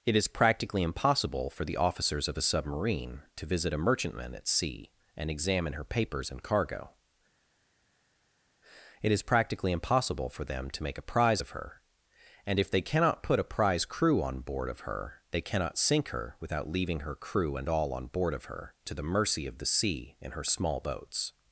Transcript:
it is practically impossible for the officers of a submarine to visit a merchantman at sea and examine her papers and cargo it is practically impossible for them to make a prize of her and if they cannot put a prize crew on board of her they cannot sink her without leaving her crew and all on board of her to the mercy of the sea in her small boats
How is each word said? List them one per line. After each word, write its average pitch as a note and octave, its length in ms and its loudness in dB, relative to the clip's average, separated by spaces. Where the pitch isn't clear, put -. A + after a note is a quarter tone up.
it A2 120 2
is G#2+ 120 6
practically A2 540 2
impossible E2 680 0
for - 120 -6
the - 140 -4
officers D#2 500 0
of - 80 -4
a - 60 -2
submarine D2 800 -2
to - 100 -10
visit E2 280 0
a D2+ 40 0
merchantman D2+ 560 0
at G#1 140 -6
sea - 440 0
and D#2 140 -2
examine D#2+ 440 0
her D2 100 -6
papers - 480 -2
and B1+ 100 -10
cargo - 480 0
it G#2+ 100 4
is G2+ 100 4
practically G#2+ 520 2
impossible E2 560 0
for - 160 -6
them C2 240 -4
to - 140 -8
make C#2+ 140 -4
a - 80 -14
prize A2+ 360 4
of - 100 -6
her - 320 -12
and G2 140 2
if F#2+ 100 2
they F#2+ 140 2
cannot D#3+ 400 2
put C3+ 160 2
a - 120 -4
prize F#2+ 360 2
crew D#3 340 2
on C2 200 -2
board C2 280 -4
of A#1+ 120 -8
her G1+ 500 -8
they E2+ 100 0
cannot - 380 -2
sink D3 300 2
her A#1 300 -6
without D2+ 300 -4
leaving E2+ 320 0
her C#2+ 140 -6
crew D#2 420 -2
and C2+ 100 -4
all D#2 280 0
on B1+ 140 -6
board F2 260 0
of C2 100 -8
her - 300 -10
to - 80 -8
the D2+ 80 -6
mercy E2+ 460 2
of B1+ 100 -8
the C2 80 -8
sea C#2 560 0
in - 120 -10
her D2 120 -6
small D2+ 360 0
boats - 520 -6